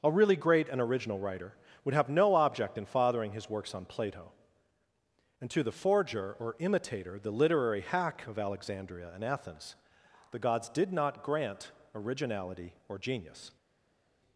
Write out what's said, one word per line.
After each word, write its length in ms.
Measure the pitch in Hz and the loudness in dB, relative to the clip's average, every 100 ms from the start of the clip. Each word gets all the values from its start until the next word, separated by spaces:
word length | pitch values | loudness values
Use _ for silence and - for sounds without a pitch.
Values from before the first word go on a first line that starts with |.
A 80 | 147 | 4
really 240 | 175 208 | 6 6
great 320 | 185 165 160 151 | 6 6 6 4
and 140 | 131 | 0
original 380 | 120 127 110 98 | 2 2 0 -4
writer 360 | 101 92 90 - - - | -4 -6 -10 -16 -20 -6
would 80 | 143 | 0
have 160 | 143 131 | 2 4
no 260 | 156 208 | 4 6
object 440 | 180 147 - 101 110 | 6 6 2 -2 -4
in 80 | |
fathering 480 | 98 131 123 120 107 | -2 2 4 2 -4
his 160 | 107 - | -6 -6
works 260 | 110 - | -6 -6
on 100 | 98 | -10
Plato; 460 | 92 - 107 98 85 _ _ _ _ _ _ _ _ _ _ _ | -10 -4 -4 -6 -18 _ _ _ _ _ _ _ _ _ _ _
and 100 | 123 | -4
to 100 | 165 | 0
the 120 | 117 | 0
forger 640 | - 190 202 156 110 95 - | 0 2 2 2 -4 -6 -6
or 160 | 117 - | -8 -4
imitator, 600 | 175 190 - 107 90 98 | 0 0 -2 -8 -8 -8
the 140 | 107 | -6
'literary 480 | 107 160 160 120 104 | 2 4 4 2 0
hack' 480 | 92 180 170 - - | -2 -2 -2 -4 -10
of 100 | 107 | -4
Alexandria 760 | 101 98 - 98 95 90 87 | -4 -4 -6 -8 -8 -12 -12
and 120 | 87 | -8
Athens, 500 | 113 139 - 78 - - _ _ _ - _ | -4 -4 -6 -16 -18 -20 _ _ _ -20 _
the 80 | 117 | -2
Gods 300 | 123 117 120 | 0 0 0
did 240 | 151 185 | -2 0
not 280 | 180 147 123 | 0 -2 -2
grant 520 | 143 151 123 98 - - _ | -2 -2 -2 -6 -14 -18 _
originality 840 | 110 104 135 131 104 92 90 87 - _ | -8 -6 -4 -2 -2 -4 -8 -12 -16 _
or 100 | 98 | -8
genius. 540 | 120 127 80 - - _ _ _ _ _ _ _ _ | -4 -4 -6 -18 -20 _ _ _ _ _ _ _ _